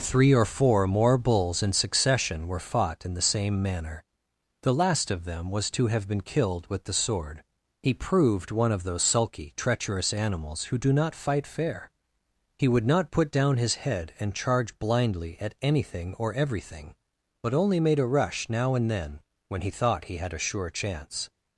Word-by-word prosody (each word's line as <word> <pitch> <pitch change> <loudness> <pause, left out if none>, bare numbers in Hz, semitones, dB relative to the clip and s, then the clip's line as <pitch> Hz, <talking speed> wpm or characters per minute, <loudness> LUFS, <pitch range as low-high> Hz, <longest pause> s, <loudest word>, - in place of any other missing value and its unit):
Three 135 +1 +6
or 120 -4 +7
four 100 0 +3
more 110 +7 +5
bulls 105 -8 +1
in 100 - +1
succession 95 - +2
were 90 -1 -4
fought - - -2
in 90 - -6
the 90 - -7
same 100 -1 +2
manner. 85 -4 -5 0.6
The 130 - +3
last 175 -4 +2
of 85 -4 -5
them 85 +1 -7
was 100 -1 -1
to 130 - +1
have 110 -3 -2
been 105 -1 -2
killed 95 - -1
with 100 -1 -6
the 100 - -7
sword; 80 -8 -1 0.4
he 130 - +2
proved 115 - +2
one 115 +1 +2
of 100 -4 -2
those 90 -1 -2
sulky, 110 -10 +2
treacherous 95 -2 -1
animals 90 -7 -4
who 125 - -3
do 135 +2 +2
not 155 +3 +2
fight 145 0 -2
fair; 155 -1 -5 0.7
he 140 - +2
would 120 -2 +3
not 160 +2 +3
put 165 -2 +1
down 140 -1 +3
his 120 -2 +2
head 90 - -5
and 105 -2 -4
charge 125 -1 -1
blindly 105 -7 -1
at 105 +2 -6
anything 120 - -1
or 115 0 -3
everything, 105 - -5 0.5
but 120 +1 -2
only 180 +3 +3
made 155 -2 +3
a 130 - +2
rush 140 0 0
now 125 +3 0
and 120 -3 +1
then, 80 -9 -5 0.3
when - - -6
he 100 - -3
thought 120 +3 0
he 95 -4 -8
had 90 0 -7
a 80 - -8
sure - - -3
chance. - - -5
110 Hz, 190 wpm, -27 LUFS, 90-130 Hz, 0.7 s, or